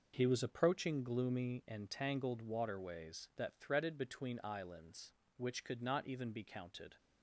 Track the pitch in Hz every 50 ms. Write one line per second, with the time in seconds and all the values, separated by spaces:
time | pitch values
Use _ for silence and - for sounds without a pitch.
0 | _ _ - - 127 127 127 120 127 117 _ - - 170 185 - - 170 156 139
1 | 123 120 120 123 127 127 123 123 127 123 123 123 - - 113 107 104 - - -
2 | 139 139 139 135 131 127 123 113 113 110 110 113 117 110 98 95 92 90 85 85
3 | 80 80 82 - - - _ - 127 - - _ - - 139 147 156 165 160 143
4 | 135 - - - 135 127 120 117 - 107 107 101 92 87 87 82 80 82 - -
5 | - - _ _ _ _ _ - 123 123 - - - - 127 117 120 123 135 143
6 | - - 131 127 127 117 104 113 104 - - 104 90 90 - - 87 82 - -
7 | _ _ _ _